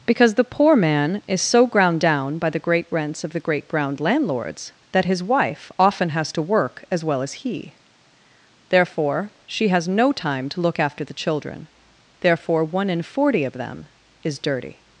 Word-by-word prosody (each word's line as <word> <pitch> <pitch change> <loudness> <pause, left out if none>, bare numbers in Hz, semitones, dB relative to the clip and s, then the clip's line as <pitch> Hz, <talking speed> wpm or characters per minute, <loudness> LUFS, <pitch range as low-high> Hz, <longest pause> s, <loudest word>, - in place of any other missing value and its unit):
Because 235 -1 +5
the 250 - +4
poor 295 +6 +4
man 160 - +2
is 185 -3 -1
so 240 +5 +6
ground 185 -8 +3
down 150 -3 +1
by 165 -1 0
the 165 +1 -4
great 170 +1 0
rents 155 -1 -4
of 175 - -7
the 170 - -3
great 155 -2 -3
ground 145 -3 -2
landlords 285 - -2 0.2
that 190 -1 +3
his 185 0 -1
wife 260 +9 0
often 190 -1 +3
has 155 0 -2
to 165 - -2
work 205 +6 -1
as 180 -3 -1
well 145 -5 -1
as 135 +1 -6
he. 255 - -8 1.0
Therefore 180 +1 +1
she 220 - -1
has 180 -3 +1
no 230 +9 +3
time 140 - -4
to 175 - -6
look 170 -1 -1
after 150 0 -1
the 140 - -13
children, 155 0 -5 0.5
therefore 170 -2 +2
one 190 +5 -2
in 170 -2 -1
forty 275 - +1
of 130 - -5
them 120 -11 -10 0.4
is 150 -4 -5
dirty. 135 -5 -5
170 Hz, 185 wpm, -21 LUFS, 150-195 Hz, 1.0 s, so